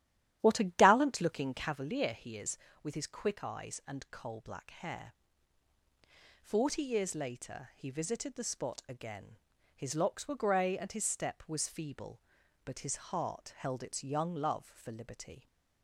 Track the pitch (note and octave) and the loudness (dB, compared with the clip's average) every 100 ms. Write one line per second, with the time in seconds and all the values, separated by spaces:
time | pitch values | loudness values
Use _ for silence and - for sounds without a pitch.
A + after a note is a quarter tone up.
0 | _ _ _ _ A3 - F#3 - G3 A#3 | _ _ _ _ 6 6 0 10 10 12
1 | C#4+ - E3+ - C3+ B2+ - C#3+ C3+ C4 | 6 2 0 0 -4 -2 -4 -4 -4 0
2 | G3 A2+ A#2+ G#2+ - - - - D3+ D3+ | 0 -2 -8 -6 -6 -8 -14 -10 -6 -6
3 | - - G#3 - A#2 A2 G#2+ - - C#3 | -8 -2 -2 -2 -8 -8 -10 -12 -10 -12
4 | - - A#2+ A2 - F#2+ - - F3 A2+ | -12 -10 -10 -10 -10 -12 -14 -12 -8 -8
5 | A2 _ _ _ _ _ _ _ _ _ | -10 _ _ _ _ _ _ _ _ _
6 | _ - - - - G#3 C#4 - C4+ A3 | _ -20 -20 -20 0 2 2 0 0 0
7 | F#3+ D#3 C3+ A#2+ - A#2+ C#3 - C#3 C3 | 0 -2 -4 -6 -10 -12 -14 -10 -6 -4
8 | D#3+ A#3 C#4+ B3+ A3+ - C3+ - - B2 | -2 -2 -4 -6 -6 -4 -4 -6 -12 -12
9 | A#2 G2+ G#2 A2+ _ _ _ _ C3+ D3+ | -10 -10 -14 -20 _ _ _ _ -4 2
10 | F3+ - - C#4+ G#3+ F#3+ F#3 F#3 G3 A3 | 2 0 -8 0 4 4 4 0 -4 -2
11 | - - D3 - - D#3 - - D3+ - | -2 -2 -4 -6 -6 -4 -4 -4 -8 -8
12 | G#2 A2 _ _ _ _ - - C#3 - | -12 -14 _ _ _ _ -10 -8 -6 -6
13 | - F3+ C3+ - - - C#3 C3 B2+ - | -2 0 0 -4 -14 -6 -4 -4 -4 -8
14 | C3+ D3 E3 E3 D3+ A2 - - - A2+ | -2 0 0 0 0 0 -6 -14 -12 -10
15 | A#2 A#2 - B2+ _ _ _ _ | -12 -12 -14 -16 _ _ _ _